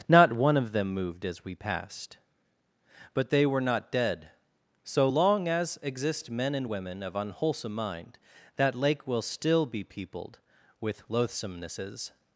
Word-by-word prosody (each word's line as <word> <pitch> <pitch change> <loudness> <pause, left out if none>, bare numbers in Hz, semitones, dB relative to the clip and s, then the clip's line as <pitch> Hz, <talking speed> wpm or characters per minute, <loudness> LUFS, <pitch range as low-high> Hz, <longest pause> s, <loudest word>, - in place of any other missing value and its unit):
Not 170 -3 +11
one 140 +5 +5
of 120 -5 0
them 100 -3 0
moved 90 -1 -5
as 85 -2 -6
we 95 -1 -9
passed. - - -6 1.0
But 135 - 0
they 145 -1 +6
were 135 -1 +2
not 120 -4 0
dead. 125 -2 0 0.5
So 135 -2 +3
long 175 +6 +4
as 170 -1 0
exist 145 +2 -3
men 130 +4 -1
and 130 -4 -3
women 95 -2 -6
of 95 +1 -7
unwholesome 110 +4 -3
mind, 100 -7 -6 0.4
that 135 -2 +3
lake 145 +2 +1
will 120 -3 0
still 160 +8 +2
be 110 -8 -6
peopled 95 -2 -11 0.4
with 105 -2 -6
loathsomenesses. 105 -5 -4
120 Hz, 150 wpm, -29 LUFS, 100-145 Hz, 1.0 s, Not